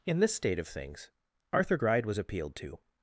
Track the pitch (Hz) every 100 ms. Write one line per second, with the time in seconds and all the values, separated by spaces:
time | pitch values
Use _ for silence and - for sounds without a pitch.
0 | - 165 220 - 117 87 82 - 69 73
1 | - _ _ _ _ 180 185 170 110 117
2 | 110 104 - 95 73 - 69 80 _ _